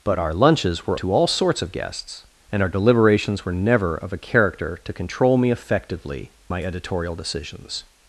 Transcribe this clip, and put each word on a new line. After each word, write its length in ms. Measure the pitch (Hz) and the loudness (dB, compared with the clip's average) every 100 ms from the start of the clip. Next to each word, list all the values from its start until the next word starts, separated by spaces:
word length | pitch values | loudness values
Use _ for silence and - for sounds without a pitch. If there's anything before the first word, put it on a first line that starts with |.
But 160 | 104 90 | -2 -2
our 140 | 80 | -2
lunches 540 | 85 139 160 95 82 - | 4 4 4 0 -4 -4
were 120 | 90 | -4
to 160 | 90 | 0
all 140 | 110 170 | 0 0
sorts 340 | - 180 - | 0 0 -2
of 100 | 87 | -4
guests, 540 | - 50 - - - _ _ _ | -6 -8 -10 -16 -20 _ _ _
and 120 | 104 | -2
our 60 | 95 | 0
deliberations 760 | 98 107 117 110 104 - 101 | 4 4 6 6 6 2 -4
were 80 | - | -4
never 420 | 90 104 120 92 | -2 2 2 0
of 180 | 80 92 | -4 -6
a 40 | 87 | -10
character 640 | - 123 98 - 82 90 | 0 2 2 0 -8 -8
to 100 | - | -12
control 440 | - 90 - 127 131 | -8 -8 0 2 4
me 140 | 123 | 2
effectively 800 | 117 - 101 - 87 71 69 - _ _ | 0 -2 -4 -2 -10 -8 -10 -12 _ _
my 160 | 90 | -6
editorial 520 | 87 87 - 92 85 85 | -6 -8 -6 -6 -4 -8
decisions. 680 | - 82 76 - - - - _ | -8 -8 -10 -16 -12 -12 -14 _